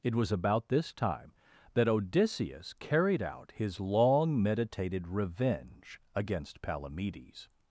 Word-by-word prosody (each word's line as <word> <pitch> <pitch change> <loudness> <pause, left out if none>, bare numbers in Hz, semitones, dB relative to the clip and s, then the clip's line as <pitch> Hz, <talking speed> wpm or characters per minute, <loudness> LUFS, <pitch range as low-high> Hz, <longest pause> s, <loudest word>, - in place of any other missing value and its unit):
It 120 -2 0
was 115 -2 +1
about 105 +3 +1
this 145 +5 +1
time - - -3 0.4
that 120 -1 +5
Odysseus 115 - +1
carried 170 +4 +2
out - - -8
his 105 -4 -5
long 125 +8 +4
meditated 100 -4 -1
revenge 100 +6 -3
against 100 -8 -4
Palamedes. 70 0 -7
105 Hz, 115 wpm, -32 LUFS, 95-125 Hz, 0.4 s, that